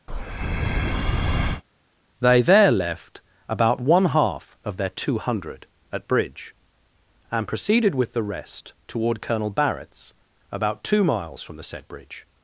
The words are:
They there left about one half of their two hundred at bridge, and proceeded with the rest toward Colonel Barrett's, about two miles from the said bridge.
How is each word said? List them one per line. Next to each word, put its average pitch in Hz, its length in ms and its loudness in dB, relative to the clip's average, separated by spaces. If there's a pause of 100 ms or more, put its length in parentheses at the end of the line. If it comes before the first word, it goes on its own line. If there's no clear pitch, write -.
(2250)
They 123 200 6
there 180 300 6
left 87 500 -2 (280)
about 113 320 2
one 170 260 4
half 123 580 0
of 98 120 -6
their 95 120 -2
two - 300 -2
hundred 82 480 -4 (260)
at 98 140 -8
bridge, 95 480 -2 (760)
and 113 160 -2
proceeded 208 480 2
with 127 180 0
the 113 100 -2
rest 92 500 -10 (140)
toward 113 340 -2
Colonel 110 300 -2
Barrett's, 101 600 -4 (380)
about 107 320 -2
two 208 220 2
miles 85 380 -2
from 80 140 -14
the 78 60 -12
said 73 260 -12
bridge. - 380 -16 (160)